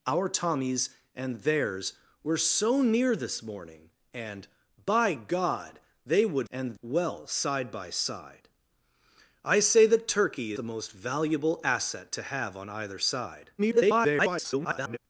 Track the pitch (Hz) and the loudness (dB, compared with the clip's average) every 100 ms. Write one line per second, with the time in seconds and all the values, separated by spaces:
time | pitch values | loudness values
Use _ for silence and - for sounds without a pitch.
0 | - 151 190 - 175 143 131 127 - - | 0 0 0 -2 0 0 -2 -2 -4 -8
1 | _ - 131 113 120 151 117 95 95 - | _ -8 -8 -2 0 0 0 -4 -8 -12
2 | _ _ 147 160 - - 214 269 247 226 | _ _ -4 0 0 0 2 2 4 2
3 | 254 202 120 - 110 101 82 80 80 _ | 2 0 -2 -6 -8 -10 -12 -18 -20 _
4 | _ 123 110 101 95 _ _ _ - 226 | _ -10 -8 -10 -14 _ _ _ 0 2
5 | 226 139 104 175 175 117 82 - _ _ | 2 0 -2 0 0 0 -6 -18 _ _
6 | 120 175 220 139 113 127 127 110 117 147 | 2 4 4 0 -2 -4 -6 -6 -2 0
7 | 170 87 - - 143 139 123 104 90 - | 0 -6 -6 -4 -2 -2 -4 -8 -6 -4
8 | - 101 71 69 _ _ _ _ _ _ | -4 -6 -12 -20 _ _ _ _ _ _
9 | _ _ _ _ 139 196 196 226 220 220 | _ _ _ _ 2 4 6 8 8 6
10 | 226 202 190 - 110 104 113 113 107 101 | 4 2 2 0 -4 -4 -4 -6 -8 -8
11 | 113 139 156 151 156 170 143 120 - 95 | -4 0 0 2 2 0 0 0 -2 -8
12 | 92 - - 139 113 95 101 104 104 95 | -8 -10 -6 -4 -4 -6 -10 -8 -8 -4
13 | - 131 104 78 - - 214 233 196 226 | -4 -2 -6 -10 -18 0 4 6 6 4
14 | 185 147 196 175 - 135 160 143 135 113 | 4 4 2 0 -2 -4 -2 -4 -6 -8